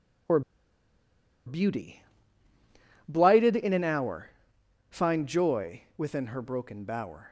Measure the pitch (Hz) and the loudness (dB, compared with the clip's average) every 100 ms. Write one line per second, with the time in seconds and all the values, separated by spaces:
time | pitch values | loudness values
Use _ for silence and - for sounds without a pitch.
0 | _ _ - 160 131 _ _ _ _ _ | _ _ 0 0 0 _ _ _ _ _
1 | _ _ _ _ - 151 196 117 76 - | _ _ _ _ -12 -2 -2 -2 -10 -20
2 | _ _ _ _ _ _ _ _ _ - | _ _ _ _ _ _ _ _ _ -20
3 | - 156 175 220 233 175 202 185 170 151 | -6 4 8 8 6 2 0 0 0 -2
4 | 123 82 - _ _ _ _ _ _ - | -2 -6 -12 _ _ _ _ _ _ -2
5 | 170 165 139 165 175 117 85 - - - | 0 0 -2 0 0 0 -4 -12 -20 -10
6 | 151 147 123 127 120 127 120 104 101 117 | -6 -6 -6 -8 -6 -8 -8 -12 -8 -8
7 | 101 76 - | -8 -14 -20